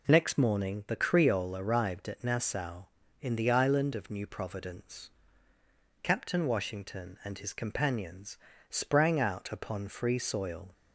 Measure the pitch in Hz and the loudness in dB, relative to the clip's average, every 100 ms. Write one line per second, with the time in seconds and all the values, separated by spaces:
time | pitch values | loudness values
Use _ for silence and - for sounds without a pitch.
0 | - 160 - - 120 101 95 104 - 113 | 8 6 6 2 4 4 0 -4 -6 -4
1 | - 175 147 95 92 92 98 117 104 90 | 4 6 6 4 0 -4 0 2 2 -2
2 | - 101 123 120 - 98 87 87 90 _ | -8 -4 -2 -2 -2 -4 -6 -10 -16 _
3 | _ _ 135 113 113 123 135 139 139 117 | _ _ -4 0 4 4 4 4 2 -2
4 | - 104 101 - 92 95 92 87 - - | -6 -8 -6 -6 -6 -6 -8 -10 -14 -18
5 | - _ _ _ _ _ _ _ _ _ | -18 _ _ _ _ _ _ _ _ _
6 | - 196 - 180 151 110 - 101 95 98 | -2 -2 0 0 2 0 -2 -8 -8 -10
7 | 90 92 101 98 104 - 110 - 147 120 | -10 -12 -10 -8 -8 -6 -6 0 0 0
8 | 87 95 101 - - - _ - - 143 | -6 -12 -16 -18 -20 -20 _ -8 2 4
9 | 160 160 113 92 - 101 - 107 98 - | 6 4 2 -2 -6 -10 -6 -6 -6 -2
10 | 120 123 - 107 95 85 92 - _ | 0 0 -2 -4 -4 -6 -12 -20 _